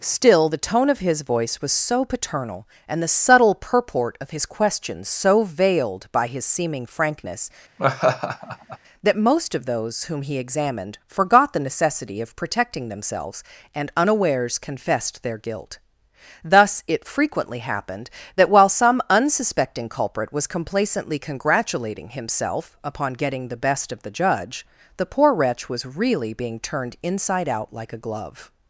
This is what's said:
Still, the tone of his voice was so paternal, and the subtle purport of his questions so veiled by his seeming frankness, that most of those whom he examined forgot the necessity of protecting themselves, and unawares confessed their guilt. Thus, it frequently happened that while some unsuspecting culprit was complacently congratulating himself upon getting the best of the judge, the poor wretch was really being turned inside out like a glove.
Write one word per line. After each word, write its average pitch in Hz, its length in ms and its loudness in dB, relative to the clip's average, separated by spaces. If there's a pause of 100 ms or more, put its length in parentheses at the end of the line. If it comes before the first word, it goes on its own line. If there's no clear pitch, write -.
Still, 170 460 6
the 156 180 -2
tone 247 260 2
of 233 100 -2
his 165 220 0
voice 117 380 -2
was 139 120 -4
so 254 320 0
paternal, 123 640 -6 (180)
and 165 160 -4
the 165 60 -2
subtle 240 480 6
purport 143 640 -2
of 139 100 -14
his 151 160 -4
questions 190 640 -2
so 202 340 4
veiled 160 720 0
by 120 160 0
his 127 180 -6
seeming 151 400 -2
frankness, 147 640 -6 (1500)
that 202 140 2
most 240 380 2
of 131 100 -2
those 117 400 -4
whom 156 160 -6
he 139 180 -4
examined 123 600 -4 (100)
forgot 240 460 4
the 165 60 0
necessity 131 600 -2
of - 160 -8
protecting 151 540 -4
themselves, 98 520 -8 (320)
and 147 220 -6
unawares 170 640 2
confessed - 640 -4
their 113 160 -6
guilt. 107 400 -10 (680)
Thus, 196 420 6
it - 220 -2
frequently 165 520 -2
happened 107 500 -6 (260)
that 185 140 6
while 196 180 10
some 247 400 4
unsuspecting 196 800 0
culprit - 460 -4
was 143 120 -2
complacently 180 720 -4
congratulating 135 920 -2
himself 117 720 -4
upon 139 300 -6
getting 131 340 -4
the 117 160 -8
best 135 260 0
of 113 120 -10
the 104 100 -10
judge, 117 540 -2 (320)
the 185 80 -2
poor 285 280 4
wretch 131 360 0
was 123 160 -6
really 139 480 -2
being 113 260 -6
turned 127 420 -6
inside 185 460 -2
out 110 240 -4
like 113 220 -10
a 113 100 -14
glove. 107 480 -10 (180)